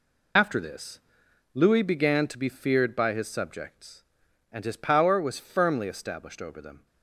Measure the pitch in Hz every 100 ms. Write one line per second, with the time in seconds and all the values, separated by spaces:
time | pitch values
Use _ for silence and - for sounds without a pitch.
0 | _ _ _ 190 208 117 80 71 - -
1 | _ _ _ _ _ 127 180 226 190 160
2 | 147 147 147 123 131 - 139 131 127 120
3 | 113 107 104 - 87 85 76 _ - -
4 | _ _ _ _ _ 113 107 - - 151
5 | 175 196 147 - - - 175 139 101 -
6 | - 80 - - 87 76 76 73 _ _